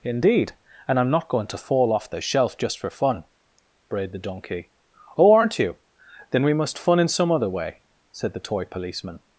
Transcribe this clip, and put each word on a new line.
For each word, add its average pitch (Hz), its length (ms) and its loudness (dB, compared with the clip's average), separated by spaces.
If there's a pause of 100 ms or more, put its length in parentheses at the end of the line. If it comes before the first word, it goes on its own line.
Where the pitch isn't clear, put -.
"Indeed, 123 500 0 (340)
and 131 120 2
I'm 127 120 0
not 160 180 -2
going 110 200 -2
to 95 100 -10
fall 127 340 2
off 104 180 -2
the 82 120 -8
shelf 127 360 0
just - 220 -4
for 120 100 -6
fun!" 139 360 -2 (640)
brayed 98 240 -4
the 98 120 -10
Donkey. 92 460 -10 (460)
"Oh, 190 140 8
aren't 220 280 4
you? 92 160 0 (540)
Then 131 160 2
we 147 80 2
must 151 240 -2
fun 175 220 4
in 170 100 2
some 175 200 0
other 123 200 2
way," 85 320 -6 (300)
said 104 200 -6
the 90 80 -10
toy 95 240 -4
Policeman. 90 560 -10 (180)